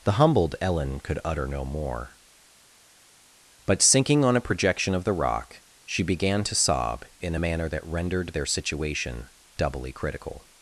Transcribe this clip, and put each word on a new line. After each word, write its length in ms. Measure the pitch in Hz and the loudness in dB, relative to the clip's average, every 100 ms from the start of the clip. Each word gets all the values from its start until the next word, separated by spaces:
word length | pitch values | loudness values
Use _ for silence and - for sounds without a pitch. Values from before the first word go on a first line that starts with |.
The 100 | - | 2
humbled 420 | 104 156 127 82 - | 4 6 6 2 0
Ellen 400 | 92 85 69 67 | -2 0 -2 -4
could 200 | - 73 | -4 -4
utter 240 | 80 76 67 | -2 -4 -4
no 160 | 69 | -4
more, 560 | 67 73 71 58 60 - _ _ _ _ _ _ _ _ _ _ _ _ _ - | -4 -4 -4 -6 -8 -16 _ _ _ _ _ _ _ _ _ _ _ _ _ -8
but 160 | - 95 | 0 4
sinking 440 | - 131 131 147 | 6 6 6 4
on 120 | 131 123 | 6 4
a 40 | |
projection 520 | - 95 95 - - | 0 2 2 2 0
of 120 | 92 | 0
the 80 | 98 | 0
rock, 500 | 90 65 57 - - _ _ - | 0 0 0 -6 -20 _ _ -8
she 160 | - | -2
began 400 | 87 90 95 101 | 0 2 2 0
to 140 | 110 - | 0 0
sob 500 | - 69 58 58 - - | 2 2 0 -4 -10 -10
in 160 | 90 80 | -4 0
a 40 | |
manner 300 | 85 82 80 | 0 0 -2
that 180 | 78 - | -4 -4
rendered 440 | 85 87 92 82 | -4 -2 -2 -2
their 160 | 78 71 | -4 -2
situation 840 | - - 76 76 73 - 60 58 - - - | -2 -4 -4 -2 -4 -6 -8 -12 -18 -18 -2
doubly 340 | 76 65 64 | -2 -2 -10
critical. 560 | - 76 - - - - _ | -6 -6 -6 -10 -14 -18 _